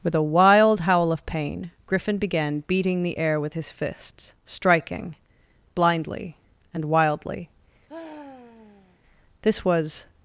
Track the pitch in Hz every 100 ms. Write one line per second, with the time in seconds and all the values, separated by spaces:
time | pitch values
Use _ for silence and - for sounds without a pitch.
0 | 170 160 151 160 190 208 220 214 170 180
1 | 170 165 - 165 143 - 175 _ - 190
2 | - 202 196 170 151 147 - 185 185 180
3 | 175 - 160 151 151 165 156 - - -
4 | - - - _ - - 190 170 - -
5 | 180 156 _ _ _ _ _ - 170 165
6 | 156 - 175 - _ _ _ - 151 160
7 | 156 151 - 196 170 _ _ _ _ 320
8 | 320 302 285 262 240 226 214 202 185 180
9 | _ _ _ _ - 160 185 170 156 -
10 | - _